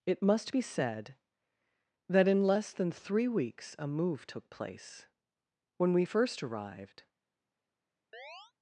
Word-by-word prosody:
It 185 +2 -1
must 210 +6 +2
be 265 - +3
said 120 - -5 0.9
that 190 +1 +6
in 195 0 +5
less 195 +2 +2
than 185 -3 -2
three 215 +8 -1
weeks 160 - -4
a 145 -1 -7
move 155 -1 -2
took - - -13
place. - - -12 0.7
When 180 0 +3
we 180 0 +4
first 230 +6 0
arrived 100 -6 -10
180 Hz, 125 wpm, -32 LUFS, 135-200 Hz, 0.9 s, that